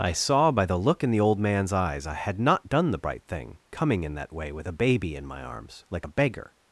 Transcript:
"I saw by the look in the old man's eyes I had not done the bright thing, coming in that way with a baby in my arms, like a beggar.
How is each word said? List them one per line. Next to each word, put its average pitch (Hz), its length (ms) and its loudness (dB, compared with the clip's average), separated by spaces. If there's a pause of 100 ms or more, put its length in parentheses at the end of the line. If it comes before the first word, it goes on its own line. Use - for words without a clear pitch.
"I 90 100 0
saw 147 380 4
by 107 140 4
the 90 140 2
look 131 240 2
in 127 80 2
the 110 80 4
old 104 200 4
man's 101 320 2
eyes 78 360 -2
I 76 80 -6
had 98 240 -4
not 139 280 2
done 156 220 2
the 98 80 0
bright 65 300 -6
thing, 60 320 -10 (100)
coming 123 340 0
in 73 120 -6
that 71 180 -10
way 78 180 -8
with 76 140 -10
a 90 60 -6
baby 95 440 0
in 69 120 -10
my 67 160 -12
arms, - 480 -14
like 87 160 -6
a - 40 -12
beggar. 139 460 -2 (180)